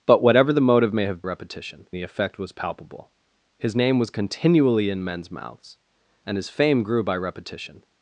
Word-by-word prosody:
But -, -, +6 dB
whatever 125 Hz, +4 st, +6 dB
the 145 Hz, -1 st, +2 dB
motive 120 Hz, -4 st, +4 dB
may 105 Hz, -2 st, 0 dB
have 95 Hz, -4 st, -7 dB
repetition -, -, -11 dB
the 90 Hz, -, -9 dB
effect 90 Hz, -, -5 dB
was -, -, -9 dB
palpable: -, -, -11 dB, 0.5 s
his 115 Hz, 0 st, -5 dB
name 125 Hz, +1 st, +3 dB
was 115 Hz, -3 st, -1 dB
continually 115 Hz, -, +2 dB
in 95 Hz, -2 st, -5 dB
men's 90 Hz, -1 st, -8 dB
mouths, 90 Hz, -, -15 dB, 0.5 s
and 100 Hz, -1 st, -4 dB
his 95 Hz, -, -7 dB
fame 145 Hz, -5 st, +2 dB
grew 115 Hz, +1 st, -1 dB
by 95 Hz, -1 st, -2 dB
repetition. 90 Hz, -1 st, -10 dB
110 Hz, 180 wpm, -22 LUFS, 95-125 Hz, 0.5 s, But